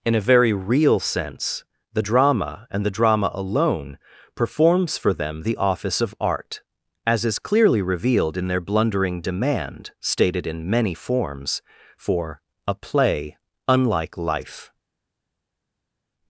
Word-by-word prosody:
In 115 0 +2
a 105 -2 -1
very 125 -2 +7
real 115 +10 +3
sense - - -3 0.3
the 110 - +1
drama 120 0 +2
and 100 +1 -3
the 105 -1 -1
drama 110 -2 +3
alone 95 - -1 0.4
performs 170 +2 +2
for - - +1
them 75 -2 -5
the 115 +5 -2
office 95 -2 0
of - - -2
art - - -3 0.4
as 115 0 +2
is 110 -2 +1
clearly 210 - +4
revealed 95 -1 0
in 90 0 -2
their 90 0 -1
blundering 100 -2 0
demand 95 - -3
stated 90 0 +1
in 80 +2 -6
many 110 -5 +1
forms 75 - -3 0.4
for 80 -3 -3 0.3
"a - - 0
play 75 0 0 0.3
unlike 120 -11 +2
life." 85 -2 -5
100 Hz, 130 wpm, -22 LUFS, 90-120 Hz, 0.4 s, very